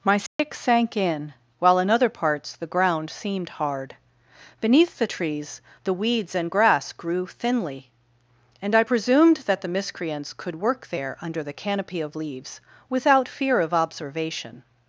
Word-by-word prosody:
My 200 +1 +5
stick 295 +9 -4
sank 235 -2 +2
in, 155 -7 -2 0.2
while 180 +1 +6
in 185 +3 +2
other 235 +1 +5
parts 150 -7 -2
the 165 - -8
ground 165 -2 +1
seemed 190 -5 -6
hard. 140 -3 -4 0.6
Beneath 285 +10 +5
the 235 - +1
trees 150 -8 -4 0.2
the 190 - 0
weeds 210 -2 -1
and 170 -1 -2
grass 205 -8 +4
grew 180 +2 -4
thinly, 170 - -3 0.7
and 205 +3 -1
I 225 0 +7
presumed 255 +8 +5
that 195 0 +1
the 185 -1 -5
miscreants 160 -7 -5
could 175 -1 -9
work 255 +4 -1
there 135 -6 -5
under 165 -1 -6
the 145 -1 -9
canopy 195 -1 -4
of 150 0 -6
leaves 145 -4 -9 0.3
without 260 0 +4
fear 270 -2 +1
of 165 +1 -2
observation. 160 -6 -3
180 Hz, 155 wpm, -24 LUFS, 155-225 Hz, 0.7 s, I